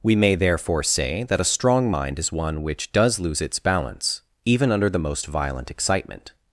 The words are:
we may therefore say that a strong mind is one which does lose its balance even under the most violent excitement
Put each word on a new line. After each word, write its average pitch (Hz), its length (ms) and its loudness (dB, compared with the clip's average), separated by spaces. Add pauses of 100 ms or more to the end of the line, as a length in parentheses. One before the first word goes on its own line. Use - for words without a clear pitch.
we 110 120 4
may 101 200 6
therefore 85 480 0
say 78 400 -2
that 98 180 0
a 90 40 0
strong 127 460 2
mind 69 300 -2
is - 120 -4
one 78 320 -4
which 76 300 -6
does 110 260 4
lose 85 220 -2
its 76 180 -4
balance 80 640 -2 (280)
even 123 220 4
under 101 180 2
the 92 80 0
most 76 300 -2
violent 71 420 -4
excitement - 640 -4 (200)